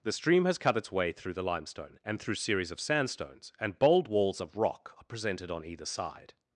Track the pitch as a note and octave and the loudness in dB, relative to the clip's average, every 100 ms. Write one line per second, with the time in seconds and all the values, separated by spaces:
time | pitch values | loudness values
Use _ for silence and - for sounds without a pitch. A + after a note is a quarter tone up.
0 | A2 - D#3 F3+ F3+ F3+ C3 A2+ - F#2+ | -4 -2 4 6 4 2 2 2 0 0
1 | F2 - F#2+ F2+ F2+ E2+ D2+ - D2 - | 0 -2 -6 -4 -2 -2 -6 -12 -14 -12
2 | G#2+ G#2+ - G#2 - G2 E2+ E2+ - D3+ | -8 -6 -4 -4 0 0 0 -6 -2 0
3 | C3 - D2 C2+ - _ G#2+ F#2 C#3 F3 | 0 -4 -12 -14 -20 _ -6 4 6 6
4 | C#3+ G#2 G2 F#2 E2+ G2+ G#2 - - - | 4 2 2 0 -8 0 0 0 -16 -20
5 | - A#2 G#2+ F#2 F2+ E2+ D#2+ E2 D2+ - | -14 -6 -4 -4 -6 -8 -8 -10 -8 -6
6 | F2 C2+ - _ _ | -6 -8 -20 _ _